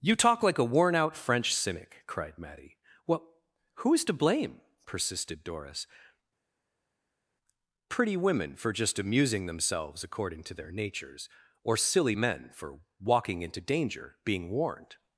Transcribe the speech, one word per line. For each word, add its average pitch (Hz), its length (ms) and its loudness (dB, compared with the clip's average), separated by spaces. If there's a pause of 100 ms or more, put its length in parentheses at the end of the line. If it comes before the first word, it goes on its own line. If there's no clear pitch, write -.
"You 208 120 4
talk 233 260 4
like 190 160 4
a 135 60 4
worn 165 320 4
out 156 200 2
French 120 380 2
cynic," - 440 -4 (100)
cried 76 320 -8
Mattie. 71 400 -16 (260)
"Well, - 300 -2 (400)
who 277 180 2
is 320 120 4
to 214 80 0
blame?" 160 480 0 (260)
persisted 82 560 -6
Doris; 76 420 -8 (2000)
"pretty 214 300 0
women 151 400 0
for 113 160 -2
just 104 260 -2
amusing 107 480 2
themselves 82 560 -4
according 87 420 -6
to 90 100 -12
their 90 180 -12
natures? 95 560 -8 (340)
or 113 140 2
silly 135 380 4
men 101 380 0
for 71 300 -12 (200)
walking 104 400 2
into 85 200 -8
danger, 123 640 -4
being 90 260 0
warned?" 131 480 -4 (200)